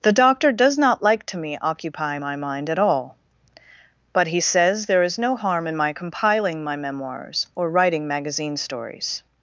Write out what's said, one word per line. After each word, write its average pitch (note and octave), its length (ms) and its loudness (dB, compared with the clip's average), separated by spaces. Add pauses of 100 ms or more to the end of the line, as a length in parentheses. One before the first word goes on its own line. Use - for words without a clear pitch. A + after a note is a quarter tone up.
The G#3+ 80 6
doctor C4 400 6
does B3+ 280 4
not C4 240 2
like A3 240 2
to G3 100 -10
me D3+ 240 -8
occupy D#3 560 -4
my C#3+ 220 -6
mind C#3+ 320 -6
at D#3+ 100 0
all; D#3 380 2 (960)
but F3 140 2
he E3+ 120 0
says F#3+ 460 2
there F#3 180 2
is F3 160 -2
no B3 160 0
harm F3 320 -2
in D#3+ 80 -4
my D3+ 160 0
compiling F3+ 720 -2
my D3 140 -4
memoirs, C3+ 760 -8
or F3 160 -2
writing E3+ 380 2
magazine D3 480 -4
stories. - 680 -8 (200)